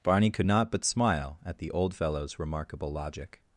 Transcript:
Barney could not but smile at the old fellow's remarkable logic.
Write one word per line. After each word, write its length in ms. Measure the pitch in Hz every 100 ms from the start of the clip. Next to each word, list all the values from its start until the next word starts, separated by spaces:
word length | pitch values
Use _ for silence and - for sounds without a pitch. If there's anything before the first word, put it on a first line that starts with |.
Barney 280 | 90 95 107
could 160 | - 92
not 260 | 104 113
but 140 | - -
smile 540 | 120 120 80 69 73 85
at 120 | 85
the 140 | 82
old 220 | 87 92
fellow's 460 | - 80 76 73 -
remarkable 540 | 78 78 76 73 76
logic. 500 | 76 76 73 71 - _